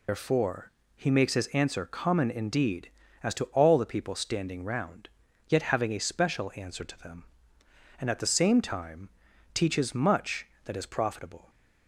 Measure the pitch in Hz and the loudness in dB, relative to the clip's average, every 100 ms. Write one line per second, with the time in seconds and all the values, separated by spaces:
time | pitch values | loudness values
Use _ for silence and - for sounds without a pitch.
0 | - 101 - 131 101 - - _ _ _ | -4 -6 0 0 0 -4 -14 _ _ _
1 | 147 135 131 127 110 139 143 98 87 - | 2 4 4 2 0 0 0 -2 -6 -4
2 | 175 180 117 113 110 135 127 87 - _ | 0 2 2 -2 -2 0 0 -2 -10 _
3 | _ _ 113 - - 135 156 151 110 107 | _ _ -8 -4 -2 4 6 6 2 -4
4 | 95 92 - 107 92 90 92 120 85 87 | -6 -8 -4 -4 -4 -8 -6 -6 -8 -14
5 | - _ _ _ _ 156 - 127 117 104 | -20 _ _ _ _ 0 2 0 0 -2
6 | - - 170 - 95 - 92 - 87 - | -4 0 -2 0 -6 -8 -12 -10 -12 -14
7 | 90 85 - _ _ _ _ - - - | -16 -16 -20 _ _ _ _ -20 -20 -6
8 | 123 110 107 - 180 240 - 98 82 80 | -4 -2 0 2 4 4 2 -6 -8 -14
9 | 95 _ _ _ _ - 165 156 123 123 | -18 _ _ _ _ 0 2 2 -2 2
10 | 160 180 - - - _ - 95 - - | 2 2 -2 -10 -10 _ -10 -10 -6 -2
11 | 107 - 90 - - _ _ _ | -2 -2 -14 -16 -20 _ _ _